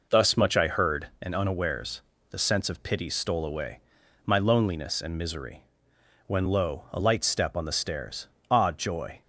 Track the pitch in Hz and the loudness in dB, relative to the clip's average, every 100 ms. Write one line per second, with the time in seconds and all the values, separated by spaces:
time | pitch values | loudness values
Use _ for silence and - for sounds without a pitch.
0 | _ 110 104 - 98 101 82 - 87 76 | _ 4 6 4 4 4 2 2 0 0
1 | - _ 95 90 98 90 87 64 - - | -6 _ -6 -2 0 0 -2 -2 -8 -12
2 | _ _ _ 87 - 101 92 87 - 104 | _ _ _ -6 0 0 0 -8 -4 -4
3 | 85 - - 85 78 76 65 - _ _ | -2 -6 -2 -2 -2 -4 -6 -10 _ _
4 | _ _ - 101 104 117 104 82 73 - | _ _ 0 2 4 4 2 -2 -6 -6
5 | 80 82 85 80 62 - _ _ _ _ | -6 -4 -4 -6 -10 -14 _ _ _ _
6 | _ _ - 98 92 98 85 71 - - | _ _ -2 0 2 2 2 -2 -8 0
7 | 107 113 - - 80 85 78 - - 76 | 2 2 0 -2 -2 -2 -4 -4 -4 -6
8 | 55 - - _ _ 123 92 80 - 85 | -8 -12 -16 _ _ 2 2 -2 -6 -6
9 | 57 - | -8 -12